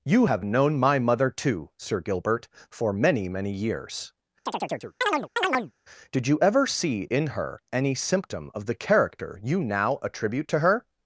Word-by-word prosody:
"You 235 +3 +5
have 150 - +2
known 135 +8 +3
my 135 +2 +5
mother 120 +2 +3
too, - - -3
Sir - - -4
Gilbert, 110 +5 -2 0.2
for 110 -4 -2
many, 100 -2 +3
many 95 +2 -5
years: 105 +3 -5 2.0
did 130 -1 -1
you 150 +1 +4
ever 270 +8 +5
see 130 - 0
in 140 +6 +2
her - - -5
any 135 +1 +1
symptom 125 - -2
of 105 -1 -8
the - - -3
character - - +1
you 145 - 0
now 110 - 0
attribute 125 +8 -3
to 160 0 +1
her?" 190 +8 +4
130 Hz, 150 wpm, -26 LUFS, 105-150 Hz, 2.0 s, You